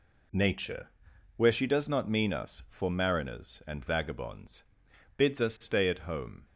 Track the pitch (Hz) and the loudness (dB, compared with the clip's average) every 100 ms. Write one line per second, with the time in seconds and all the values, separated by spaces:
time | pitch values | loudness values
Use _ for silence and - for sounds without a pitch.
0 | _ _ _ 95 98 - - - - _ | _ _ _ 2 2 2 -6 -8 -12 _
1 | - - - - 117 - 127 143 143 139 | -20 -20 -20 4 4 4 2 2 2 -2
2 | 101 110 107 73 - - - - 92 90 | 2 2 2 0 -6 -10 -12 -4 -2 2
3 | 92 87 67 58 - - - 73 65 80 | 2 2 -2 -8 -12 -14 -8 -8 -2 -2
4 | 76 65 58 50 50 - _ _ _ - | -2 -6 -10 -12 -18 -20 _ _ _ -20
5 | - - 143 139 113 - - 107 92 87 | -20 2 2 4 0 0 0 2 2 0
6 | 87 78 60 50 - | -4 -6 -6 -14 -20